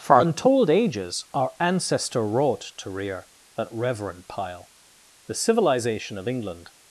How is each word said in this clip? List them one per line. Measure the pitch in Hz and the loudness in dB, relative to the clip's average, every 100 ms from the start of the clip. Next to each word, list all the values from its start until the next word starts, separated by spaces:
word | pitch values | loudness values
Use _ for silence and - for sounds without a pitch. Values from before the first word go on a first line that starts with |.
For | - 135 | 8 6
untold | 170 151 262 269 214 | 6 2 4 4 4
ages | 175 233 104 90 - - | 4 2 -2 -6 -10 -6
our | 147 131 - | -2 -2 0
ancestor | 175 185 - 139 - 123 107 | 0 0 0 -2 -2 -2 0
wrought | 113 143 104 - - | 2 2 0 -8 -14
to | 104 | -10
rear | 95 98 92 - _ _ | -8 -6 -8 -12 _ _
that | - 110 | -8 -8
"reverend | 113 123 113 101 90 - | -4 -4 -2 -6 -8 -12
pile," | - 92 87 - _ _ _ _ _ - | -8 -8 -10 -18 _ _ _ _ _ -10
the | |
civilization | - - 226 175 127 117 110 - 101 | -4 0 2 4 2 0 -4 -6 -6
of | 98 | -4
England. | 127 101 85 82 _ _ | -4 -6 -12 -16 _ _